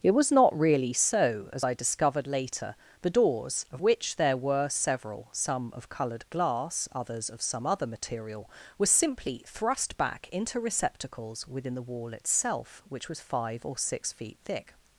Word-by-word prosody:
It 190 - +6
was 295 0 +5
not 260 - +8
really 145 -6 +4
so, 110 -3 +4
as 135 - -6
I 130 -2 +1
discovered 140 +4 +1
later; 130 -6 -4 0.2
the 180 - 0
doors, 240 +8 +2
of - - -13
which 460 - +2
there 140 -6 +3
were 140 +2 0
several, 115 -4 -1
some 125 -4 -2
of 120 -1 -14
colored 115 -1 -6
glass, 170 -2 -1
others 115 -4 -5
of 115 - -16
some 125 -2 -2
other 195 -7 0
material, 110 -2 -9 0.3
were 205 0 +2
simply 250 - +4
thrust 245 +5 -1
back - - -2
into 225 +7 -3
receptacles 130 - -3
within 130 -1 -7
the 125 -1 -9
wall 115 -2 -8
itself, 110 - 0
which - - -9
was - - -9
five 115 0 -5
or - - -7
six - - -1
feet - - -13
thick. - - -7
130 Hz, 170 wpm, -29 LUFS, 115-170 Hz, 0.3 s, not